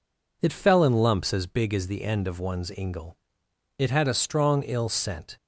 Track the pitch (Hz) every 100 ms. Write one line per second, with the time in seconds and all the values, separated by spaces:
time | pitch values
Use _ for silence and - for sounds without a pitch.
0 | _ _ _ _ 165 - 202 185 151 117
1 | 117 101 - 98 90 120 113 101 92 101
2 | 101 110 95 90 92 92 90 - 95 87
3 | 87 - _ _ _ _ _ - 131 139
4 | 143 117 - 156 147 143 - 120 117 -
5 | - 80 - -